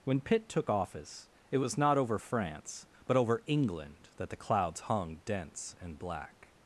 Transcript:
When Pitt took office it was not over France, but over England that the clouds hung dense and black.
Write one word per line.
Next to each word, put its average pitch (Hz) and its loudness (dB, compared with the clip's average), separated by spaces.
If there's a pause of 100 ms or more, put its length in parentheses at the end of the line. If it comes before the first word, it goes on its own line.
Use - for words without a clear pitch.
When 135 2
Pitt 220 2
took 151 0
office 87 -2 (200)
it 139 0
was 131 0
not 139 4
over 117 2
France, 90 -4 (200)
but 127 4
over 117 4
England 87 0
that 92 -6
the - -6
clouds 92 0
hung 87 -2
dense - -6
and 82 -12
black. - -10 (100)